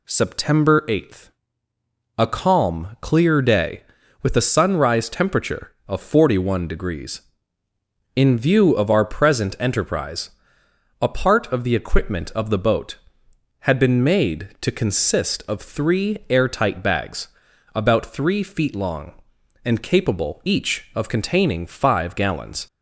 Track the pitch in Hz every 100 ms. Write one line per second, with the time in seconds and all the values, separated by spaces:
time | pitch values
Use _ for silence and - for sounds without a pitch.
0 | - - 113 - - 151 151 151 - 101
1 | - - - _ _ _ _ _ _ _
2 | _ - 113 - 185 185 98 82 90 110
3 | - 160 170 151 123 104 80 - _ _
4 | _ _ 135 123 - - 180 185 131 117
5 | 113 - 190 127 - 73 - _ - 98
6 | - 147 156 95 92 95 85 80 90 78
7 | 64 - _ _ _ _ _ _ _ _
8 | _ - 135 120 131 214 185 110 104 107
9 | 104 - 147 123 98 - 127 120 87 80
10 | 71 80 - _ _ _ _ _ _ _
11 | 120 - 185 220 - 123 120 117 - -
12 | - 87 85 110 110 101 110 92 - -
13 | _ _ _ _ _ _ - 131 127 123
14 | 131 196 110 78 98 _ - - 107 -
15 | - 208 - - - 104 - - 151 185
16 | 202 208 - 127 127 - 104 92 98 80
17 | 50 - - _ _ _ _ 113 110 113
18 | - - 147 208 190 - 147 98 92 78
19 | 82 - _ _ _ _ 120 113 - 185
20 | 185 87 76 - - 202 - - - -
21 | 113 113 - 180 185 85 87 - 135 98
22 | 87 - 101 78 55 52 - _